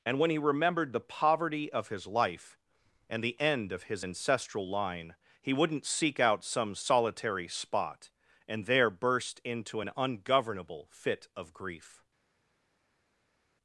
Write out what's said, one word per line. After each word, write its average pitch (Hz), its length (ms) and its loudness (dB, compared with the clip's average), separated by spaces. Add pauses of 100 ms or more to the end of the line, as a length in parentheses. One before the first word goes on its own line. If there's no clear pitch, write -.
And 127 140 0
when 160 100 4
he 160 80 2
remembered 151 560 2
the 113 80 -2
poverty 156 720 0
of 113 180 -4
his 98 160 -6
life 98 520 0 (520)
and 113 140 -2
the 120 160 -4
end 131 320 0
of 90 120 -6
his 95 200 -6
ancestral 95 680 -2
line, 90 460 -4 (260)
he 135 120 -2
wouldn't 151 320 2
seek - 340 -2
out 110 240 4
some 107 320 -2
solitary 110 720 0
spot, - 640 -4 (360)
and 110 180 -6
there 123 260 6
burst 123 540 -2
into 117 360 -6
an 101 180 -4
ungovernable 110 920 -2
fit - 440 -4
of 90 180 -12
grief. - 520 -12 (1600)